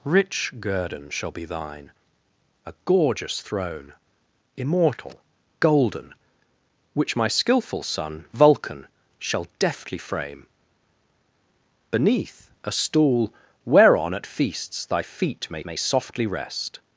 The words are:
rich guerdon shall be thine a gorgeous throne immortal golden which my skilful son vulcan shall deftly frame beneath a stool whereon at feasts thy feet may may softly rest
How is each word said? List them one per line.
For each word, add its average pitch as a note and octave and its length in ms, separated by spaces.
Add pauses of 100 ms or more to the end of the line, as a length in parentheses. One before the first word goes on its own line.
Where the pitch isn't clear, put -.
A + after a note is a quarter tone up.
rich F#3+ 560
guerdon E2 520
shall - 180
be E2 160
thine D#2 460 (720)
a E2 80 (120)
gorgeous D3+ 560
throne D#2+ 520 (640)
immortal D3+ 640 (380)
golden B2+ 560 (760)
which - 220
my A2+ 120
skilful A3 560
son D#2+ 500
vulcan A#2+ 540 (300)
shall - 300 (100)
deftly D3+ 400
frame C#2+ 480 (1400)
beneath E3+ 580 (160)
a G#2 80
stool B2+ 640 (320)
whereon A#2 480
at G2+ 120
feasts - 600
thy F2 160
feet - 480
may D#2+ 140
may E2+ 120
softly - 520
rest - 520 (180)